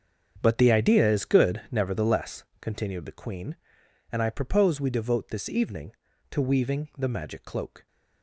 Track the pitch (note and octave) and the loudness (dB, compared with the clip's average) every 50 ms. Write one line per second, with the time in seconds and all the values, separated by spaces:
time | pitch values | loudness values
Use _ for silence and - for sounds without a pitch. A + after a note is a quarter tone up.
0 | _ _ _ _ _ _ _ - - A2+ A2+ - B2+ B2 A2+ A2 A2+ F#3+ A#3 G#3 | _ _ _ _ _ _ _ 0 0 0 4 4 4 6 6 4 4 4 4 4
1 | A#2+ G#2+ G#2+ G2+ - _ - F#3+ B2 F2+ F#2 - - - B2+ A2 G2 F#2 F#2+ G2+ | 4 4 2 0 0 _ 4 6 6 4 2 -4 -8 -4 -2 -2 0 0 0 0
2 | G#2+ A2+ A2+ E2 - - - - _ _ _ _ - A2 G#2+ - A2 G2 F#2+ F2+ | 2 2 2 0 -2 -8 -14 -16 _ _ _ _ -8 -8 -6 -6 -6 -6 -6 -8
3 | D#2 C2+ - - - A#2+ G2+ F2+ F2+ B2 E3 _ _ _ _ _ _ _ _ _ | -8 -10 -14 -12 -10 -10 -8 -8 -8 -10 -10 _ _ _ _ _ _ _ _ _
4 | _ _ - A#2 A2+ A2+ - - C3+ - - G#3 G3+ F#3 D#3 C#3 C#3 C3 B2 A#2 | _ _ -4 -2 -2 -2 -2 -4 -4 0 2 2 4 2 2 0 -2 -2 -2 -2
5 | G#2+ A#2+ A#2+ A2+ - _ A2 G#2 - - - A3+ A#3 C#3 G2 D#2+ D2 A2 _ _ | 0 0 -2 -2 -2 _ -8 -8 -6 -4 -2 -2 -2 -2 -4 -10 -12 -12 _ _
6 | _ _ _ _ _ _ - D3 C3+ B2+ C#3 C3+ B2 B2 C#3 C#3+ D3+ - _ C#3 | _ _ _ _ _ _ -4 -4 0 2 2 0 0 0 -2 -4 -6 -8 _ -6
7 | C3 B2+ A#2 F#2 D#2 C#2+ - - _ - - A2+ F2+ - _ - _ _ _ _ | -4 -4 -2 -4 -6 -8 -10 -14 _ -8 -8 -8 -8 -8 _ -20 _ _ _ _
8 | _ _ _ _ | _ _ _ _